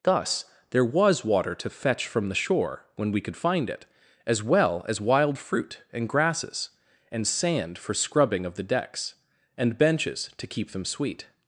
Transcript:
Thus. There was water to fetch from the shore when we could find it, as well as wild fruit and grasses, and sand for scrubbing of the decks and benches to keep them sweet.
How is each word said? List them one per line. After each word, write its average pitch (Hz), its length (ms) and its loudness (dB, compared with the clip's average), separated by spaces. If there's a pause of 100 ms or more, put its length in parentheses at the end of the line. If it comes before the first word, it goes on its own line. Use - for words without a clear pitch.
Thus. - 420 0 (260)
There 127 140 4
was 175 400 4
water 95 280 2
to - 160 -6
fetch - 380 -2
from 101 220 0
the 95 60 -4
shore 92 500 0 (100)
when 107 160 0
we 104 80 2
could - 160 -6
find 170 340 0
it, - 160 -10 (400)
as 110 160 0
well 110 460 2
as 104 140 -4
wild 139 360 2
fruit - 540 -6
and 117 160 -4
grasses, - 640 -2 (420)
and 110 160 -2
sand 104 520 -2
for - 160 -4
scrubbing 104 500 2
of 90 80 -6
the 98 100 -6
decks - 520 -4 (420)
and 117 220 0
benches 151 580 2
to - 80 -8
keep - 280 -6
them 92 120 -6
sweet. - 440 -6 (180)